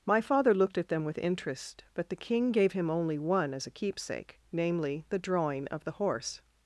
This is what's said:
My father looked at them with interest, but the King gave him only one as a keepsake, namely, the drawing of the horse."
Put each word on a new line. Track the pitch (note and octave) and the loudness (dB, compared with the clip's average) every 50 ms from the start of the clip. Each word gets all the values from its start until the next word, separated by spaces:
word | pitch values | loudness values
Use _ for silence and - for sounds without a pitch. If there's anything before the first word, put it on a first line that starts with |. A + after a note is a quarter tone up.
| _ | _
My | G3+ G#3 A3 | 2 2 2
father | A3 - C#4 C4+ C4 B3+ G#3 | 4 2 2 4 6 6 6
looked | F#3+ F#3+ F#3+ - F3+ | 6 4 2 2 -4
at | E3+ | -2
them | - E3 D#3+ D#3 | 0 -2 0 0
with | D3+ D#3 - | -2 -4 -2
interest, | - F3 F#3 F3+ - D#3 C3 - - - - - _ _ _ | 0 0 -2 -2 -2 -6 -6 -6 -10 -16 -16 -20 _ _ _
but | - F3 _ | -6 -4 _
the | F#3+ | -6
King | - - - A#3 A#3 B3 B3+ | -8 -2 -2 0 2 2 2
gave | A3 A3+ G3 F#3 | 4 4 4 4
him | - F#3+ F3 D#3+ | 2 0 0 0
only | D#3+ E3+ E3+ D#3+ D#3 D3 | 0 0 0 0 -2 -2
one | D3+ E3 F#3+ F#3+ D#3+ C#3 C3+ | 0 0 2 2 2 0 -4
as | C3+ - | -6 -8
a | - _ | -10 _
keepsake, | - G#3 G3+ - - - - - B1+ - - - _ _ _ | -4 -4 -4 -4 -4 -8 -6 -8 -8 -8 -12 -20 _ _ _
namely, | - E3 E3+ E3+ E3+ E3+ D#3 C#3+ C#3+ D#3 D#3 _ | -2 -2 0 0 0 0 0 -2 -4 -6 -6 _
the | G#3 F#3 | -6 -4
drawing | F3+ F#3 F#3 F3+ D#3+ D3 C#3 C3+ C#3 | -2 0 0 0 0 0 -2 -4 -6
of | - - D3+ _ | -6 -8 -6 _
the | E3 D#3 - | -8 -4 -2
horse." | G3+ F#3+ B2+ A#2 - - - - _ _ _ _ _ | -2 0 0 -2 -4 -8 -12 -12 _ _ _ _ _